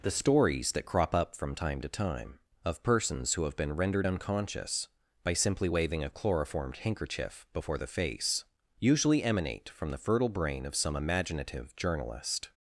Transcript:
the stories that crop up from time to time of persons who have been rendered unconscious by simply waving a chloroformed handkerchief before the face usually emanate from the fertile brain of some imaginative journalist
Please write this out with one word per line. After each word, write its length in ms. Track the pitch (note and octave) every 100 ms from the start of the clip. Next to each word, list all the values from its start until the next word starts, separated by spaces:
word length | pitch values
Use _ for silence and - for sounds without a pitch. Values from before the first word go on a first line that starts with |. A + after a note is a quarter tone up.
the 60 | G2+
stories 600 | - - D3 G#2 C2+ A#1
that 160 | - -
crop 260 | F#2+ D#2+
up 220 | F2 E2+
from 180 | - D2
time 260 | C#2+ E2 C#2
to 60 | -
time 520 | - G2 C2+ G1+ - _ _
of 160 | - E2
persons 540 | A#2+ A2+ - C#2+ B1
who 80 | -
have 120 | D2+
been 200 | C#2 D2
rendered 320 | D2+ F#2+ G2
unconscious 800 | F#2+ F#2 - G2+ G2+ - - - - _ _ _
by 80 | F2
simply 360 | E2+ G#2+ F#2+ F#2
waving 380 | E2+ D#2+ D#2+
a 60 | C#2+
chloroformed 680 | - G#2+ E2+ D2 E2 C2 B1+
handkerchief 680 | A2+ G#2+ - - G#1+ - -
before 240 | E2 - D2
the 80 | -
face 580 | - E2 A1 - - - _ _ _
usually 460 | A#2 D3+ D3 D3+
emanate 460 | A2+ G#2 D2 G#1+ -
from 220 | - D#2
the 60 | C#2
fertile 300 | - A#2 B2
brain 380 | G2 D#2 C2+ C2+
of 100 | -
some 200 | D#2+ D2
imaginative 800 | D2+ F2+ F2+ D#2+ C2+ C2+ B1+ -
journalist 760 | F2+ D#2+ A#1 A1+ - - - _ _